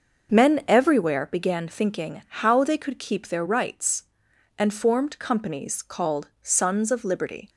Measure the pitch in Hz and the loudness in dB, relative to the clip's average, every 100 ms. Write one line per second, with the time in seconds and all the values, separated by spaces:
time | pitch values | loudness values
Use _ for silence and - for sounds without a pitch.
0 | _ _ _ 247 277 302 - 214 285 277 | _ _ _ 6 6 4 4 4 6 2
1 | 160 135 143 180 185 170 165 - 214 202 | 2 -2 -4 -2 -2 -4 -6 -2 -2 -2
2 | 156 - _ - 220 247 277 311 - 247 | -8 -10 _ -2 4 4 2 -2 -4 -10
3 | - 190 - 170 170 240 196 - - - | -6 -6 -4 -4 -2 -2 -2 -4 -6 -6
4 | _ _ _ _ _ - 208 208 233 240 | _ _ _ _ _ -2 -2 2 2 2
5 | 294 - - 220 185 143 - - - - | -2 -6 -4 -4 -2 -8 -8 -10 -10 -4
6 | 170 147 - _ - - 180 202 220 247 | -2 -2 -6 _ -4 0 0 0 -2 -2
7 | 196 180 156 - - | -2 -4 -4 -8 -16